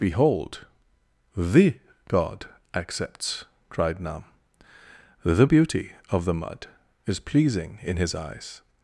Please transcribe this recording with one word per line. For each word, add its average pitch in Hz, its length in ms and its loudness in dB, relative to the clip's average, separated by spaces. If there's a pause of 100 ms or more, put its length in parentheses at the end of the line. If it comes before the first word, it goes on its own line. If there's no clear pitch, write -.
"Behold, 107 640 0 (720)
the 117 420 4 (280)
god 85 400 -2 (260)
accepts," - 720 -8 (240)
cried 82 320 -2
Nam, 80 220 -8 (1000)
"the 87 220 6
beauty 151 480 2 (180)
of 87 140 0
the 87 100 0
mud - 340 -8 (380)
is 98 140 -4
pleasing 107 640 0
in 85 160 -4
his 85 160 -2
eyes. - 480 -12 (220)